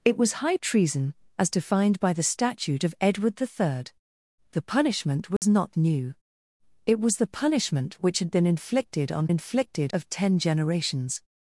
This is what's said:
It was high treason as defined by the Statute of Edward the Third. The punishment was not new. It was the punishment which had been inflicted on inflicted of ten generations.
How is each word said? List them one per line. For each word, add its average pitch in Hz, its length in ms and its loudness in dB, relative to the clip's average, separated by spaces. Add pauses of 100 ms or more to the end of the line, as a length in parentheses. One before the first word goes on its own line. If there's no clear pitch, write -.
It 240 140 2
was 233 240 0
high 339 160 0
treason 147 560 0 (240)
as 185 140 0
defined 196 480 2
by 185 120 0
the 165 120 -2
Statute 240 600 -2
of 170 160 -2
Edward 202 360 0
the 262 100 -2
Third. 139 460 -4 (600)
The 160 100 -2
punishment 202 680 -2
was 190 180 0
not 208 300 2
new. 147 380 0 (720)
It 220 120 2
was 226 180 2
the 262 320 0
punishment 160 520 -2
which 180 160 0
had 170 140 -2
been 175 160 4
inflicted 170 640 0
on 156 180 -2
inflicted 170 640 0
of 170 160 -4
ten 190 320 2
generations. 156 840 -2 (180)